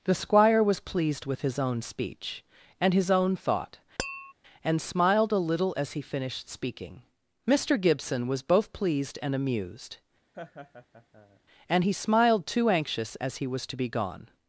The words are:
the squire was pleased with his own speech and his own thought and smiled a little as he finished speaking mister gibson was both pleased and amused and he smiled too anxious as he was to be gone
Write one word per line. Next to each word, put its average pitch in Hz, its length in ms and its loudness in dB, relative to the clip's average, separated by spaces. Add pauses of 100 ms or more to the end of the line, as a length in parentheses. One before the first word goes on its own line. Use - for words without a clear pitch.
the 185 100 2
squire 220 480 6
was 202 160 2
pleased 156 480 -2
with 135 140 -4
his 135 180 0
own 127 240 0
speech - 600 -8 (360)
and 190 120 2
his 185 200 2
own 185 240 2
thought - 420 -2 (880)
and 160 160 0
smiled 202 500 2
a 214 60 0
little 175 400 0
as 143 160 -4
he 151 80 -6
finished 131 480 -8
speaking 120 540 -10 (420)
mister 254 320 2
gibson 147 520 0
was 131 140 -2
both 202 300 2
pleased 147 480 -4
and 135 140 -2
amused 120 640 -4 (1700)
and 175 160 2
he 190 100 2
smiled 220 540 4
too 233 220 2
anxious 151 480 0
as 131 220 -6
he 139 80 -2
was 127 200 -4
to 127 100 -10
be 127 120 -2
gone 98 400 -4 (200)